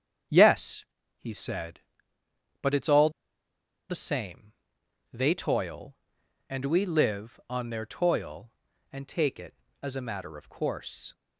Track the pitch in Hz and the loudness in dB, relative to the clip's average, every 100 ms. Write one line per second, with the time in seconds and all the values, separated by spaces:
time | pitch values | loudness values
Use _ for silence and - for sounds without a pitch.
0 | _ _ _ 147 208 - - - - _ | _ _ _ 8 8 6 -4 -6 -12 _
1 | _ _ 120 107 - 95 85 - _ _ | _ _ -10 -8 -6 -6 -8 -12 _ _
2 | _ _ _ _ _ _ 139 139 - 147 | _ _ _ _ _ _ -2 0 4 6
3 | 156 - _ _ _ _ _ _ _ 175 | 6 0 _ _ _ _ _ _ _ -4
4 | - 139 98 - 104 _ _ _ _ _ | -2 -2 -6 -14 -20 _ _ _ _ _
5 | _ 117 135 175 - 120 90 80 110 _ | _ -2 0 0 0 0 0 -8 -14 _
6 | _ _ _ _ _ 135 139 170 196 156 | _ _ _ _ _ -6 0 0 2 2
7 | 123 101 110 - - 123 120 113 110 - | 2 0 -10 -18 -8 -6 -4 -6 -8 0
8 | 175 139 82 78 113 _ _ _ _ 139 | 2 2 -2 -10 -14 _ _ _ _ -12
9 | 139 - 147 - 87 _ _ _ 143 131 | -8 0 0 0 -16 _ _ _ -6 -6
10 | 120 101 85 76 - - 151 95 - - | -6 -6 -8 -12 -14 -4 -4 -4 -8 -8
11 | - - _ | -10 -12 _